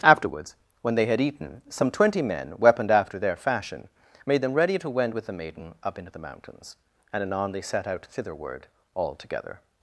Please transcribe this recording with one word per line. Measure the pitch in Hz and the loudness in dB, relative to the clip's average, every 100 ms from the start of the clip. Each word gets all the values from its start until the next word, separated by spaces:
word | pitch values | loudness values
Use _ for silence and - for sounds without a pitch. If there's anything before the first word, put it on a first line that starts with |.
Afterwards, | 156 151 92 73 76 - _ _ | 8 6 4 -6 -12 -20 _ _
when | 120 | 0
they | 117 | 2
had | 110 113 | 2 2
eaten, | 143 147 73 - - | 2 -2 -12 -12 -16
some | - 131 | 0 0
twenty | - 214 208 | 4 4 4
men, | 127 80 67 82 | -2 -4 -6 6
weaponed | 117 117 107 | 6 6 4
after | 107 95 98 | 4 2 -4
their | 98 | -4
fashion, | 87 - 104 - 65 - _ _ _ - | -2 -2 -4 -6 -14 -16 _ _ _ -2
made | 143 | 0
them | 131 | 2
ready | 139 175 190 | 0 0 0
to | 156 | -2
wend | 127 120 | 0 0
with | 113 107 | -2 -8
the | |
Maiden | 92 80 80 82 - | -8 -10 -10 -16 -8
up | 98 95 | -8 -8
into | 87 | -14
the | - | -14
mountains, | 78 - - - - - _ _ _ | -14 -14 -18 -20 -20 -20 _ _ _
and | 104 | -4
anon | 98 95 98 | -2 -2 -2
they | 98 | -4
set | - 107 98 | -4 -4 -4
out | 92 - | -8 -8
thitherward | - 101 76 73 64 - _ _ | -10 -8 -10 -10 -12 -16 _ _
all | 92 80 69 | -6 -4 -6
together. | - 55 50 - _ _ | -8 -8 -8 -16 _ _